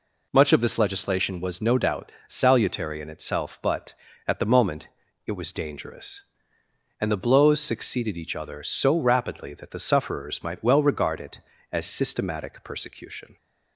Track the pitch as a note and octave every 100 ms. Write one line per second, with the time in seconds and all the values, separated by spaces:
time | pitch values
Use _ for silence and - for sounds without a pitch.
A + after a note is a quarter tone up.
0 | _ _ _ C3 C#3+ D3 A2+ - G2+ F#2+
1 | - F#2+ - F#2 F2+ F2+ A2 B2 F#2 C#2+
2 | - - _ - B2+ C3 G2+ - D#2+ D#2
3 | D2+ D2+ - F2+ D2+ - G2+ D2+ - -
4 | - - - F#2+ G#2+ B2+ G2+ D#2 - _
5 | _ _ - F#2+ F2 - D#2 D2 - D2
6 | - - _ _ _ _ _ _ _ _
7 | G#2+ G#2 A#2 C3+ D3 D3+ - A#2 - B2
8 | A2 E2+ D#2+ - D2+ D2 - - C3+ E3
9 | B2 B2 - - C#2+ C#2+ - - - C#3
10 | - D2+ D2 - E2+ F2+ A2+ C#3+ C#3+ A2
11 | E2+ D#2+ D2 - _ _ _ E2+ - -
12 | C3+ - F#2+ D#2 - - - - - -
13 | D#2+ - - F#2+ _ _ _